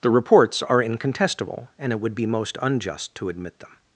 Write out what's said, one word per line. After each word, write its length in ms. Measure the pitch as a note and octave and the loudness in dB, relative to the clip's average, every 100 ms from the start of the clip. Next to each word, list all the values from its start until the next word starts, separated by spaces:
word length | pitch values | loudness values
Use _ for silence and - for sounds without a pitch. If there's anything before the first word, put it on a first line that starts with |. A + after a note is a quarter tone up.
The 80 | B2 | 4
reports 520 | A#2+ - G#3 A2 - | 2 6 6 6 0
are 180 | - B2 | 0 2
incontestable, 880 | A2+ A2+ C#3 C3 F#3+ - G2+ - A#2+ _ | 2 -2 -4 -2 -2 -2 -8 -8 -14 _
and 140 | C3+ | -4
it 80 | A2 | -2
would 160 | A2+ | -2
be 100 | G#2+ | -2
most 320 | A2 A2+ G#2 - | -2 -2 -4 -4
unjust 520 | C3 C3+ F#2+ D2 - | -2 -2 -4 -8 -12
to 140 | - F#2+ | -8 -8
admit 300 | F2 F2 _ | -6 -10 _
them." 100 | - - _ | -20 -20 _